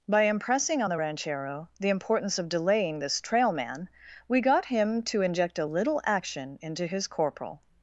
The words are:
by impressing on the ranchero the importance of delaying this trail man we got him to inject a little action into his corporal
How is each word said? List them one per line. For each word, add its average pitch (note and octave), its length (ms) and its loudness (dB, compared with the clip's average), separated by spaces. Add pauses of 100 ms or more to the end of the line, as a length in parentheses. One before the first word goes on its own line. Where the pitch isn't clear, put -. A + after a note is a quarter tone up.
by G#3+ 140 6
impressing B3 580 2
on G3+ 80 2
the E3+ 80 0
ranchero D3+ 760 -4 (100)
the F#3+ 80 0
importance G3 500 0
of E3+ 120 -4
delaying E3+ 500 2
this C#3+ 220 -4
trail A#3 300 2
man C#3 360 -6 (400)
we B3 140 2
got C#4 240 4
him A3+ 380 0
to G#3+ 180 0
inject F3 360 0
a D#3+ 60 0
little F#3+ 400 0
action D3 580 -2
into D#3+ 260 -4
his F#3+ 180 -4
corporal C3+ 560 -4 (200)